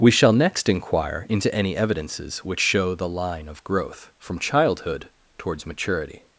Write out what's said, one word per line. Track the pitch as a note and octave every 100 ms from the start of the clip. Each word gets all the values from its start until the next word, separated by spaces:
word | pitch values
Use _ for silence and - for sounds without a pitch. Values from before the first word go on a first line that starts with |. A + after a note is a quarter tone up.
We | A#2
shall | - B2+
next | A2+ F3 - -
inquire | F2+ - E2+ D2+ D#2 -
into | G#2+ -
any | G#2+ G2 F2
evidences | A2 E2+ D#2 - D2 -
which | F#2 F2+
show | - G#2 F#2 F2+
the | F2+
line | F2 F2+ E2 D2+
of | D2+ -
growth | F#2+ D2 - - _
from | - F2+
childhood | - C#3+ D#3 F2+ F2 D#2+ - _ _ -
towards | F#2 D#2+ E2
maturity. | D2+ - F2 D2 - _